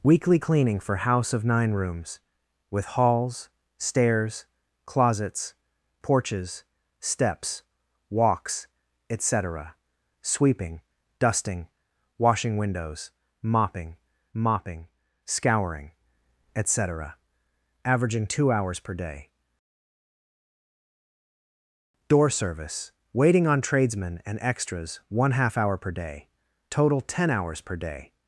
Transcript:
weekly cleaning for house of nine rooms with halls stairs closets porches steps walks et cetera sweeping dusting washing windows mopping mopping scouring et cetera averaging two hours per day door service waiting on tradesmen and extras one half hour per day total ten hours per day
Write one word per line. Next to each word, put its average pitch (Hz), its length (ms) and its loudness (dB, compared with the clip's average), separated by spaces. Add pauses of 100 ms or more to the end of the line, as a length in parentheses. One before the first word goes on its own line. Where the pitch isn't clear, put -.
weekly 165 360 6
cleaning 135 420 2
for 101 160 -4
house 123 380 0
of 110 100 0
nine 117 300 2
rooms 90 480 -4 (500)
with 101 140 -2
halls 120 640 0 (280)
stairs 110 680 0 (400)
closets 113 720 0 (460)
porches 107 640 -2 (380)
steps - 640 -4 (460)
walks 104 580 0 (420)
et 113 120 -4
cetera 82 540 -4 (460)
sweeping 92 580 0 (400)
dusting 98 480 -2 (500)
washing 113 380 2
windows 87 560 -6 (320)
mopping 101 540 -2 (380)
mopping 98 540 -4 (380)
scouring 87 640 -2 (640)
et 107 120 -2
cetera 82 500 -4 (680)
averaging 117 400 0
two 139 260 0
hours 95 280 -2
per - 160 -10
day 78 340 -10 (2750)
door 147 220 6
service 80 640 -6 (200)
waiting 170 320 6
on 143 160 4
tradesmen 104 640 0
and 104 160 -6
extras 90 680 -6
one 127 240 2
half 123 220 0
hour 104 220 0
per 92 140 -6
day 82 380 -10 (420)
total 147 280 2
ten 170 300 -2
hours 90 320 -2
per 92 160 -8
day 78 360 -10 (160)